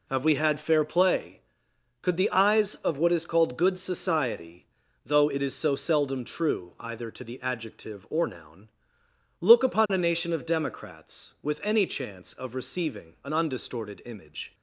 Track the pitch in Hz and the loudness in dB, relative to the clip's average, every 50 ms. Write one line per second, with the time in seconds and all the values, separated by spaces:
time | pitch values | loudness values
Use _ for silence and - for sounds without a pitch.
0 | _ _ 135 131 131 156 151 135 156 156 147 143 - - 160 156 151 151 - 175 | _ _ -4 0 2 2 2 2 2 0 0 -2 0 2 2 2 2 2 2 4
1 | 185 185 165 117 82 87 95 - _ _ _ _ _ _ _ _ _ _ _ _ | 4 4 2 0 -2 -8 -20 -20 _ _ _ _ _ _ _ _ _ _ _ _
2 | - 180 175 165 185 - - 180 196 208 214 220 214 - - - - 185 151 135 | -2 -2 0 2 0 2 4 4 4 4 4 2 2 2 -2 0 -2 -2 0 2
3 | 165 175 175 165 - - 165 165 165 143 - - 170 190 185 185 - - 175 - | 2 2 2 2 -2 0 2 2 2 2 2 0 0 2 2 0 -2 0 0 0
4 | - 190 165 156 139 120 107 90 82 85 85 90 _ _ _ _ _ _ _ _ | 0 2 0 0 0 -2 -2 -6 -8 -14 -16 -20 _ _ _ _ _ _ _ _
5 | _ 139 147 147 147 151 139 139 139 135 - - - 151 139 135 - - 160 151 | _ 2 4 4 4 4 2 0 0 0 0 2 2 2 2 2 2 2 2 2
6 | 143 131 135 131 117 - - - 160 156 123 95 87 87 - _ - 117 117 113 | 2 0 -2 -4 -4 -6 -4 -2 0 0 0 -2 -4 -12 -16 _ -10 -10 -8 -8
7 | 120 113 - - 123 113 120 131 127 127 127 113 104 110 - - - 113 107 98 | -8 -8 -8 -8 -8 -8 -10 -6 -4 -4 -4 -4 -8 -12 -12 -10 -10 -10 -10 -10
8 | - - - 160 170 123 92 85 80 76 80 90 107 - _ _ _ _ _ _ | -8 -4 0 0 0 0 -4 -10 -16 -18 -20 -20 -20 -20 _ _ _ _ _ _
9 | _ _ _ _ _ _ _ _ 165 190 233 240 262 233 - 208 220 - 196 185 | _ _ _ _ _ _ _ _ 8 8 8 8 8 0 2 2 2 2 2 2
10 | 175 170 170 165 - 170 170 151 123 - 165 160 156 127 - - - 95 82 80 | 2 2 0 0 0 0 -2 -2 0 -2 0 0 0 -4 -6 -8 -14 -14 -14 -16
11 | - - - - - - _ _ - 147 147 - - 208 214 220 190 - - - | -12 -10 -8 -8 -8 -10 _ _ -4 -4 -4 -2 -2 0 2 2 2 0 -2 -6
12 | 131 107 98 92 90 - - - 131 123 117 131 - - - 185 170 151 113 101 | -6 -8 -8 -10 -10 -10 -8 -6 -8 -6 -6 -4 -2 -2 0 0 -2 -4 -4 -8
13 | 85 82 - _ - 139 151 160 165 156 131 113 - - - 117 110 101 101 95 | -14 -14 -20 _ -8 -4 -2 -2 -2 -2 -2 -4 -4 -4 -4 -6 -6 -6 -10 -12
14 | - 120 117 101 80 73 - - - - _ _ | -10 -12 -12 -12 -14 -14 -14 -14 -14 -14 _ _